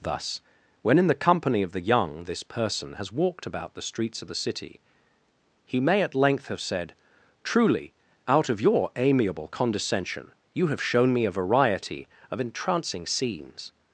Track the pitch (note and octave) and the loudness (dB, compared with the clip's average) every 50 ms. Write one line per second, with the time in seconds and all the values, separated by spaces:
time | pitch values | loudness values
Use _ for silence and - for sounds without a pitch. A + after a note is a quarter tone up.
0 | - F2+ D2+ D#2 - - - - _ _ _ _ _ _ _ _ - G#2 C3 E3+ | -2 -4 -4 -4 -6 -8 -10 -10 _ _ _ _ _ _ _ _ 4 6 6 6
1 | G3 E3+ C#3+ - - E3+ F3+ E3+ - D3 A#2+ G#2 G2 F2 F2 F#2+ F2 G2+ A#2+ A#2+ | 6 4 2 4 4 4 4 4 4 0 2 2 0 -2 -4 -4 0 2 2 2
2 | F#2+ D2+ C#2+ D#2+ F2 F2+ E2+ - - _ - A#2 A2+ G#2 - - - C#2 D2 F2 | 2 0 -6 -10 -8 -8 -8 -8 -10 _ -4 -4 -2 -2 -2 -6 -8 -10 -10 -10
3 | G2+ F#2+ G#2 C3+ F3+ F#3 - - - F#2 F2 E2+ E2+ E2+ _ F2+ - - - - | -10 -8 -4 -2 -2 -2 -2 -6 -10 -8 -8 -8 -8 -10 _ -12 -12 -8 -4 -4
4 | A2+ A2+ - - A2+ F2 E2 - - B2 A2 - - - - - _ _ _ _ | -4 -4 -4 -10 -12 -8 -8 -6 -4 -4 -6 -6 -10 -14 -16 -20 _ _ _ _
5 | _ _ _ _ _ _ _ _ _ _ _ _ _ _ - B2+ C3 D#3 F#3+ G#3 | _ _ _ _ _ _ _ _ _ _ _ _ _ _ -2 0 2 2 2 2
6 | F3+ C#3 - C3+ C3+ C#3 C#3 B2+ - - G#2 F2 - - G#2 F2+ F2 D#2 - _ | 0 0 2 4 4 4 4 2 -2 -8 -8 -6 -4 -4 -4 -4 -4 -6 -12 _
7 | _ _ _ _ _ _ _ _ _ - - A#3 A#3+ F#3 A#2 D#2 D2 D2 _ _ | _ _ _ _ _ _ _ _ _ 0 2 4 4 4 4 2 -2 -8 _ _
8 | _ _ _ _ _ - C3 D3+ D3 - A#2 F#2+ A2+ G3 A3+ C#3 F#2 - _ A#2+ | _ _ _ _ _ 2 2 2 4 0 -2 2 2 2 4 2 0 -2 _ 0
9 | B2 C#3 C#3 B2+ A2+ F#2 E2 D#2 D#2 - - - B2+ A#2+ G#2 G2 - - A#2 G2 | 2 4 4 4 2 0 -2 -4 -10 -12 -4 -2 0 0 0 -2 -2 -2 -2 -2
10 | F2+ - - - B1 - _ _ _ _ _ E3 F3+ D#3 C3 - - - - A#2+ | -2 -4 -8 -12 -12 -16 _ _ _ _ _ -2 0 0 0 -4 -4 0 2 4
11 | B2 C3 B2+ A#2+ A2+ G2+ F2 F#2+ F#2 F#2 A2 C3+ C#3 A#2 G2 F2 - - E2+ C#2 | 4 4 4 2 0 0 0 -2 0 2 4 4 4 4 2 -2 -4 -8 -10 -10
12 | - _ _ _ - _ - G#2+ B2 A#2 - - - F#3 F3+ E3+ - - - F2+ | -12 _ _ _ -12 _ -6 -6 -6 -6 -8 -6 -2 0 0 0 -2 -4 -8 -8
13 | E2 - - - C3+ A#2+ G2 D2+ C#2 B1+ - - - - _ _ _ _ | -6 -6 -4 -2 -2 -4 -4 -8 -12 -16 -18 -18 -20 -20 _ _ _ _